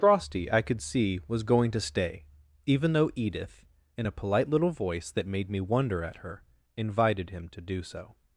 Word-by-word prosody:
Frosty, 195 - +4
I 110 0 +5
could 115 -1 -2
see, 95 - 0
was 115 -1 -2
going 120 +1 +5
to 115 - -1
stay, 85 -3 -2 0.4
even 150 +4 +3
though 155 0 +4
Edith, 105 -9 -5 0.3
in 115 -2 -2
a 105 - -1
polite 100 +7 +1
little 155 +4 +4
voice 90 - -4
that - - -2
made 100 0 -4
me 100 -1 -2
wonder 100 -3 +1
at 80 - -9
her, - - -13 0.3
invited 110 -4 +1
him 85 -3 -11
to - - -16
do 90 +1 -5
so. - - -13
105 Hz, 195 wpm, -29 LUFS, 90-120 Hz, 0.4 s, I